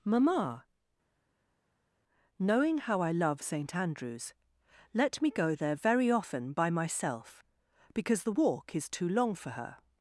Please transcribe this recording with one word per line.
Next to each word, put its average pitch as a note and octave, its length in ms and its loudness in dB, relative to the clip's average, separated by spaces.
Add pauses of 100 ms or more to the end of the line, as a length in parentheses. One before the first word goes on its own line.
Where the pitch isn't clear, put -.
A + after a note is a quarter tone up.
Mamma, A3+ 600 2 (1700)
knowing C4 380 4
how A3 220 0
I E3 120 2
love E3 280 2
Saint D3 360 -6
Andrew's, C3+ 580 -6 (580)
let C4 300 0
me D4+ 80 4
go D#3+ 240 0
there D3+ 220 0
very A#3+ 340 2
often C#3 420 -2
by E3 160 0
myself, E3 760 -4 (500)
because A3+ 300 0
the A3 100 -2
walk G3 460 0
is D3+ 120 -4
too F3 220 -4
long A3+ 240 0
for C#3 240 -10
her. - 240 -12 (200)